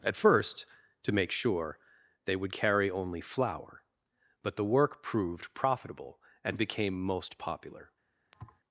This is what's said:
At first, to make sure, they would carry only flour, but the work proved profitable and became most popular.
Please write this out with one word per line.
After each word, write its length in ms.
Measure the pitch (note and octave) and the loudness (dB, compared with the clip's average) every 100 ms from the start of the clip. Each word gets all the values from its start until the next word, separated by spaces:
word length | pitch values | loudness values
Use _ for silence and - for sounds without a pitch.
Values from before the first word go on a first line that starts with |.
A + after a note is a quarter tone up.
At 120 | - | -2
first, 500 | - G#3+ A#2+ - - - - _ _ | 4 6 6 2 -8 -14 -20 _ _
to 80 | - | 0
make 200 | G#2 F2+ | 2 2
sure, 460 | - B2 F2 D#2+ - _ _ _ _ | 0 0 0 -2 -8 _ _ _ _
they 100 | - | -4
would 200 | F#2+ F#2+ | -2 -2
carry 360 | - A2 G2+ G2 | 0 2 4 2
only 320 | F#2 F2+ E2+ | 0 -4 -6
flour, 640 | - - A#2+ D#2 - - _ _ _ _ _ _ | -6 -2 0 -2 -12 -20 _ _ _ _ _ _
but 120 | G#2 | -6
the 100 | - | -2
work 380 | G#2 B2+ D3 - | 2 4 4 0
proved 500 | - A2+ F2+ E2+ - | -2 0 0 -4 -12
profitable 680 | - C3+ B2+ - - C2 - _ _ | -2 0 0 -4 -14 -14 -18 _ _
and 120 | G#2+ G#2 | -6 -2
became 460 | G#2+ - G2+ F#2 | -4 0 -2 0
most 340 | F#2+ F#2 - - | -2 -2 -4 -8
popular. 540 | - D#2 D2+ - - _ _ _ _ _ - _ _ | -6 -6 -10 -16 -20 _ _ _ _ _ -20 _ _